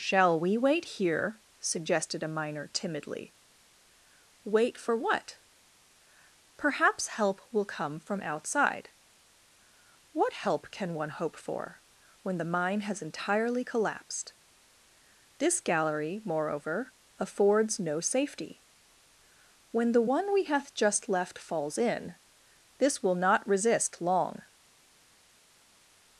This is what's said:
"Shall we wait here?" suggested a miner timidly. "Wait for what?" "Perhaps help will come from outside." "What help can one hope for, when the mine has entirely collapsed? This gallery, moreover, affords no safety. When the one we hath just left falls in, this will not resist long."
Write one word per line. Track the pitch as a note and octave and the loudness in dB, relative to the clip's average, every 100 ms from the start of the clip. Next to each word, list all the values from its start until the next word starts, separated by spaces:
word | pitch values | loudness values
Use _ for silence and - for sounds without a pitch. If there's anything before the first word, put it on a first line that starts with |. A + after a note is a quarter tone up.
"Shall | - F#3+ F#3 E3 | 4 6 6 4
we | F3 A3 | 2 4
wait | C4+ E4 E4+ - | 4 2 -2 -2
here?" | F3+ D#3 - A3 _ _ | 0 2 -2 -6 _ _
suggested | - F3+ D#3+ E3 - E3 | -4 -4 0 0 0 -6
a | D#3+ | -4
miner | D#3 D3+ D3+ | -4 -6 -8
timidly. | C#3+ - F#3 D3+ - - - _ _ _ _ _ _ _ _ _ _ _ | -6 -6 -4 -6 -6 -10 -12 _ _ _ _ _ _ _ _ _ _ _
"Wait | G#3+ G#3+ A3+ | 0 4 4
for | - - A#3 | 0 -2 -2
what?" | F#4 - - - _ _ _ _ _ _ _ - - _ _ - | 0 -2 -2 -20 _ _ _ _ _ _ _ -20 -20 _ _ -2
"Perhaps | D4 C4 E4+ A4 - - | -2 4 2 2 -8 0
help | G3+ F#3+ - | 0 0 -4
will | G#3+ | -4
come | G3+ - D#3 D#3 | -2 -4 -4 -6
from | - G3+ | -6 -6
outside." | E3+ D3+ - C#4+ C4+ - - _ _ _ _ _ _ _ _ _ - - _ | -4 -6 -2 2 2 2 -10 _ _ _ _ _ _ _ _ _ -20 -20 _
"What | D#4 A#4+ | 0 0
help | - G#3+ D3+ - | 0 -2 -2 -4
can | - F3+ | -8 -6
one | D#3+ D#3 | -4 -6
hope | - D#3+ - | -4 -6 -6
for, | - - - - _ _ - _ | -8 -6 -8 -14 _ _ -20 _
when | G3+ F3+ | -6 -4
the | E3 | -2
mine | F3 F3+ G#3 | 0 0 -2
has | G3+ F#3 | -4 -6
entirely | D#3 - - G#3 A#3 B3 | -8 -8 -2 0 0 -2
collapsed? | B3+ A#3 F#3+ - - - - - _ _ _ _ _ _ _ _ _ _ | -2 0 0 -2 -10 -12 -12 -18 _ _ _ _ _ _ _ _ _ _
This | D4+ - | 0 0
gallery, | - E3 D#3 D3+ D#3 G3+ | 0 0 2 0 -4 -6
moreover, | G#3+ D#3 D#3 D3 D#3 E3+ C4 _ _ - | -2 -2 -2 -4 -4 -4 -6 _ _ -8
affords | F#3+ - G3+ G#3+ A3 - | -8 2 4 6 2 -2
no | E3 D3+ | -2 -2
safety. | - E3+ C#4+ - E3 - _ _ _ _ _ _ _ _ - _ _ | 0 0 -2 -6 -12 -14 _ _ _ _ _ _ _ _ -20 _ _
When | A3+ A#3 | 0 4
the | A#3+ | 4
one | A3+ C#4 G4+ | 4 2 2
we | G4+ | 0
hath | D4 C#4+ C4 | 2 -2 -2
just | - G#3+ G3+ - | 0 2 2 0
left | F#3 F#3 - | -2 -2 -8
falls | - E3 D3 F#3 | -6 -4 -2 0
in, | A3+ E3 - - _ _ _ _ _ _ | 0 0 -6 -16 _ _ _ _ _ _
this | C4+ - | 0 2
will | A3 F3+ | 0 4
not | F#3 G#3+ - | 4 4 4
resist | G3 A3+ G#3 - - | 2 4 2 0 -2
long." | E3+ F#3 D3 G1+ - _ _ _ _ _ _ _ _ _ _ _ _ _ _ _ _ | 0 2 0 -4 -18 _ _ _ _ _ _ _ _ _ _ _ _ _ _ _ _